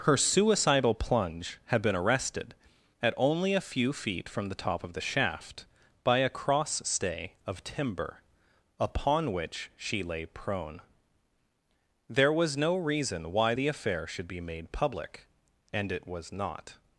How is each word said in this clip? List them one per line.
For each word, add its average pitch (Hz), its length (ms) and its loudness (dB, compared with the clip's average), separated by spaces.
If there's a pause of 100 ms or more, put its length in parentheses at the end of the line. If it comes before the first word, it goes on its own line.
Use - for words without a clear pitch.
Her 143 120 6
suicidal 147 760 4
plunge 85 680 0
had 113 180 2
been 104 120 2
arrested, 104 600 0 (480)
at 117 140 4
only 165 360 2
a 190 80 2
few 131 320 0
feet 90 340 -4
from 101 220 -4
the 95 60 -6
top - 280 -2
of 87 100 -12
the - 80 -6
shaft, - 640 -2 (380)
by 123 140 4
a 131 120 2
cross - 560 0
stay 85 500 -4 (100)
of 95 180 -6
timber, 101 600 -6 (560)
upon 143 520 0
which 85 460 -6
she - 240 -4
lay 82 240 -4
prone. 87 560 -6 (1300)
There 139 240 4
was 156 240 2
no 156 180 2
reason 147 560 -2
why 113 220 4
the 131 160 0
affair 90 400 -2
should - 180 -10
be 87 140 -10
made 82 320 -10
public, - 560 -6 (440)
and 101 200 -2
it 90 160 -6
was 87 240 -8
not. 92 440 -8 (240)